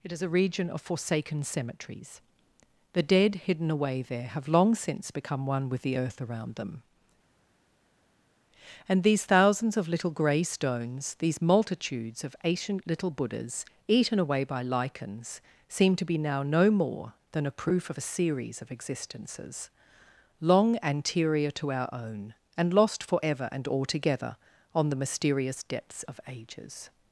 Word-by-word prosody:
It 190 - -11
is 175 0 -8
a 185 - -2
region 180 +1 +1
of 160 - -7
forsaken 155 -3 -2
cemeteries. 125 -3 -8 0.7
The 175 - +2
dead 195 +6 +5
hidden 170 -3 -2
away 145 -4 -1
there 125 0 -7
have 150 +1 -8
long 180 +8 +6
since 205 -2 -6
become 140 -1 -5
one 135 -1 -1
with 130 -1 -4
the 130 -2 -1
earth 130 +1 -4
around 120 -3 -8
them; - - -10 2.0
and 190 -1 +3
these 215 -2 +5
thousands 205 +3 +6
of 190 -6 0
little 170 +1 -1
gray 150 +1 +2
stones, 130 -3 -4
these 165 -1 -1
multitudes 165 - +1
of 145 -4 -9
ancient 185 +3 -1
little 175 +2 -2
Buddhas, 135 -4 -5 0.2
eaten 225 -2 +5
away 140 -5 0
by 130 -2 -5
lichens, 125 -3 -5 0.3
seem 190 -2 +4
to 190 - -2
be 170 -2 -1
now 145 -3 -1
no 165 +8 +5
more 190 -6 -1 0.2
than 155 -2 -1
a 140 - -2
proof 175 +5 -1
of - - -8
a 145 - -5
series 160 -8 -2
of - - -15
existences, - - -9 0.7
long 195 +8 +6
anterior 150 +1 +1
to 145 0 -4
our 130 -1 -2
own, 110 -3 -10 0.2
and 170 +1 +1
lost 210 +2 +5
forever 155 -4 -1
and 135 +1 -7
altogether 140 +1 -1 0.4
on 155 -2 +2
the 140 - -2
mysterious 135 -1 -1
depths - - -8
of - - -12
ages. 120 -3 -14
155 Hz, 155 wpm, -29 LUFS, 135-180 Hz, 2.0 s, long